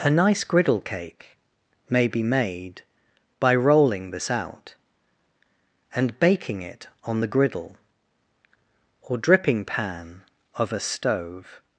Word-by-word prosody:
A 145 - +4
nice 190 +7 +4
griddle 170 - +2
cake 85 -4 -11 0.5
may 125 -1 +3
be 115 0 -3
made 95 -8 -2 0.6
by 125 -1 +4
rolling 125 -7 +4
this 90 -1 -6
out, - - -6 1.2
and 125 -1 -2
baking 170 - +1
it 90 - -14 0.2
on 115 -1 -3
the 115 - -1
griddle 135 +4 -1 1.3
or 125 - -5
dripping 145 - +3
pan 90 -4 -7 0.3
of - - -2
a - - -3
stove. 90 +2 -4
115 Hz, 115 wpm, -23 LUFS, 95-140 Hz, 1.3 s, A